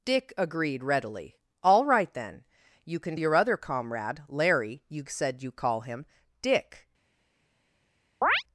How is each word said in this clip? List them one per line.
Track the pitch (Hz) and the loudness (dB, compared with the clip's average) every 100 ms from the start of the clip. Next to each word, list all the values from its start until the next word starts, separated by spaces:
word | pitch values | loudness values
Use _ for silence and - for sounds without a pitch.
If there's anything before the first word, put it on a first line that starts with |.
Dick | - 254 - | 2 0 0
agreed | - 175 165 156 131 | -4 -4 -2 -2 -2
readily. | 131 139 113 104 82 _ _ _ | 0 0 0 -10 -12 _ _ _
"All | 185 202 | 6 6
right, | 285 240 170 | 6 2 2
then. | 131 107 - _ _ _ _ | -6 -10 -14 _ _ _ _
You | - 165 | -10 -8
can | 180 | -6
your | 165 156 156 | -2 4 4
other | 214 214 | 4 -2
comrade, | - 131 120 117 107 143 143 | -2 -4 -4 -4 -4 -6 -10
Larry, | 143 170 156 107 139 _ | 0 2 2 0 -10 _
you | 151 135 | -12 -10
said | - 139 127 | -4 -4 -4
you | 131 | -10
call | - 127 113 | -2 -2 -2
him, | 120 120 151 _ _ _ | -6 -12 -12 _ _ _
Dick. | 254 254 - - _ _ _ _ _ _ _ _ _ _ _ _ _ _ 330 539 - | 0 0 0 -20 _ _ _ _ _ _ _ _ _ _ _ _ _ _ 0 0 -2